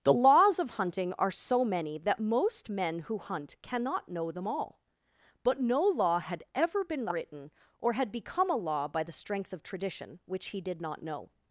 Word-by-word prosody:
The 140 - +7
laws 320 +10 +8
of 345 -9 -1
hunting 185 -3 -2
are 195 - +3
so 250 +6 +6
many 165 -9 -2
that 205 +7 0
most 235 - +1
men 180 -5 -2
who 215 +7 -5
hunt 170 -8 -8
cannot 250 +2 -3
know 165 -2 -4
them 180 +3 -8
all. - - -4 0.6
But 255 +2 +2
no 250 +2 +2
law 180 - +3
had 175 -1 -7
ever 335 +8 +1
been 305 -9 -4
written, 150 -4 -6 0.3
or 240 0 +1
had 255 -3 -1
become 355 +10 -1
a - - +2
law 155 -8 -2
by 160 +2 -2
the 170 - -13
strength 195 +2 -4
of 180 - -10
tradition, 190 -2 -7
which 185 0 -6
he 195 - -6
did 180 -2 -6
not 155 -2 -7
know. 155 -2 -9
195 Hz, 200 wpm, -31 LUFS, 170-250 Hz, 0.6 s, laws